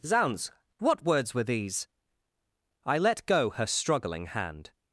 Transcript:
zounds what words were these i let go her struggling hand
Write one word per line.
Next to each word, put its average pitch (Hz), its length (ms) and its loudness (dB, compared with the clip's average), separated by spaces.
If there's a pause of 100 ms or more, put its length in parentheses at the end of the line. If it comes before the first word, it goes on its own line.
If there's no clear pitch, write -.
zounds 156 480 0 (280)
what 262 260 0
words 147 280 2
were 120 120 0
these 107 420 -2 (960)
i 143 120 0
let 214 280 0
go 139 260 4
her 117 140 -2
struggling 90 600 -2
hand 82 480 -8 (180)